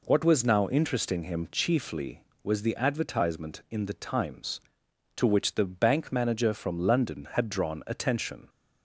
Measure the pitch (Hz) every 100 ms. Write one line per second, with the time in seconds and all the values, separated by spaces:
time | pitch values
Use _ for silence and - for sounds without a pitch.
0 | - 151 160 147 120 104 98 139 160 120
1 | - 90 82 85 82 - - 165 - 80
2 | 67 - _ _ - 104 107 - 135 147
3 | 156 - 85 82 80 - _ 110 101 98
4 | - 127 80 62 - - _ _ _ _
5 | _ - 117 101 - - 95 90 113 147
6 | - 131 120 110 117 107 95 85 92 127
7 | 117 73 71 - 117 98 82 78 - -
8 | - 117 - - - _ _ _